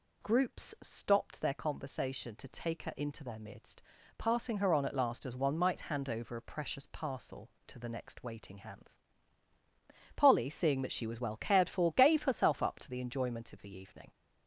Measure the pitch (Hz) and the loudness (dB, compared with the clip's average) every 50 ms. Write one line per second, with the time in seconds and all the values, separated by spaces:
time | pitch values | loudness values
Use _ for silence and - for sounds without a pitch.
0 | _ _ _ _ - - 214 254 269 - _ - - - - _ - - - - | _ _ _ _ 0 2 4 4 4 2 _ -4 -4 -4 -4 _ -4 -2 -2 -2
1 | - - 202 - - _ - - - 147 131 - - 156 143 143 - - - - | 4 4 2 2 2 _ -8 -2 -2 -2 -2 0 -2 -4 -2 -2 -6 -6 -2 -2
2 | 139 131 135 - - 123 107 - - 139 - - - 165 165 _ - 165 - - | -2 -2 -2 -4 -6 -8 -8 -10 -8 -6 -6 -4 -2 -2 -4 _ -6 -8 -4 -4
3 | 147 147 - - 135 127 110 110 107 107 104 110 - - - - - - - - | -4 -2 -2 -4 -4 -4 -8 -8 -10 -10 -12 -8 -4 -4 -4 -4 -6 -20 -20 -20
4 | - - - - - 226 233 233 - - 220 196 202 185 165 143 139 135 - 131 | -20 -20 -14 -4 0 0 2 2 0 -2 0 2 4 4 4 4 2 0 0 0
5 | 123 120 120 - - 131 120 127 135 139 147 165 175 185 165 - - - 156 143 | 0 0 0 -2 -4 -4 -2 2 2 2 2 4 2 2 2 0 -4 -2 -4 -2
6 | 135 139 117 113 120 - 120 117 _ - - - 143 - - - - - - - | -2 -2 -2 -4 -4 -6 -6 -8 _ -6 -8 -6 -4 -4 -4 -6 -6 -8 -6 -6
7 | - 143 135 127 - - - - 101 - _ _ _ - - 117 117 117 117 101 | -4 -4 -2 -2 -4 -4 -6 -8 -12 -14 _ _ _ -16 -12 -8 -6 -6 -6 -6
8 | - - - - - 120 113 110 - - 98 104 - - 98 - - - - _ | -4 -6 -8 -6 -4 -8 -6 -6 -10 -12 -12 -12 -12 -14 -14 -14 -18 -20 -20 _
9 | _ _ _ _ _ _ _ _ _ _ _ _ _ _ _ _ _ - - - | _ _ _ _ _ _ _ _ _ _ _ _ _ _ _ _ _ -20 -20 -20
10 | - - - - 294 285 220 143 117 139 - - - 156 139 135 135 - - - | -20 -16 0 6 8 8 8 8 4 0 0 2 4 4 4 2 0 0 0 0
11 | 120 110 117 113 120 110 110 - - - 202 190 180 - - - 175 165 - - | 0 -2 -4 -2 -4 -4 -4 -4 0 4 4 4 4 2 2 2 2 4 6 6
12 | 254 302 320 294 - 277 226 - - 170 143 - 123 - - - - - 127 127 | 6 6 6 4 2 0 2 4 4 2 4 2 -2 -2 -2 -6 -10 -8 -6 -4
13 | 127 123 - 139 131 123 120 117 113 - - 95 - 104 95 95 95 - - - | -4 -4 -2 -2 -2 -2 -2 -4 -6 -8 -10 -10 -14 -12 -12 -12 -14 -14 -16 -20
14 | - - _ _ _ _ _ _ _ | -20 -20 _ _ _ _ _ _ _